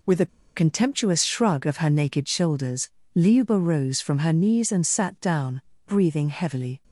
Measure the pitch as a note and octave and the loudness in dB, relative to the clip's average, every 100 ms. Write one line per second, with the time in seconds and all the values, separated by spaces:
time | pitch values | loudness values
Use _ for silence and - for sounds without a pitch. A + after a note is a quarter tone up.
0 | - F3+ F3 _ _ - D#3+ - B3+ C4+ | 0 0 0 _ _ 0 0 2 -2 0
1 | G#3+ E3 - - A3+ C#3+ D3+ C#3+ D#3 D3 | 0 0 -2 0 0 0 -2 -2 0 2
2 | C#3+ D3 C#3 - E3+ C#3+ C3 B2 - _ | 0 -2 -4 -2 -2 -2 -4 -6 -8 _
3 | - F3+ F3 B3 A3+ G#3 E3+ D#3 C3+ C3 | -4 2 4 4 2 0 2 0 0 -4
4 | - C#3+ D#3+ D#3+ G3+ A3+ A3 F#3+ D#3+ - | -2 0 2 2 2 0 0 0 0 -2
5 | F#3 - F#3+ D#3+ C3 C3 - - - G3+ | -4 -2 -2 -2 -4 -8 -12 -20 -4 0
6 | F3+ D3+ D3 C#3 F3 C3 B2+ C3 _ | 2 0 -4 -2 -4 -4 -6 -8 _